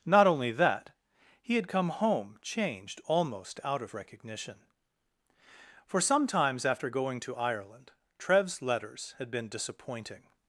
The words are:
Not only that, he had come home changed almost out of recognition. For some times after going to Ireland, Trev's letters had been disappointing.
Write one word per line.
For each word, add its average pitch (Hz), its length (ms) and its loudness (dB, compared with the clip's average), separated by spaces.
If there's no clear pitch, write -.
Not 196 220 8
only 135 240 2
that, 117 400 2
he 233 140 -2
had 202 120 0
come 185 220 0
home 143 520 -2
changed 120 640 -6
almost 147 580 -2
out 139 180 -2
of 107 120 -10
recognition. 107 640 -12
For 190 160 0
some 285 260 4
times 139 380 2
after 131 240 0
going 131 320 -2
to 123 140 -8
Ireland, 117 560 -4
Trev's 190 440 2
letters 120 560 -4
had 123 120 -8
been 117 180 -4
disappointing. 110 840 -10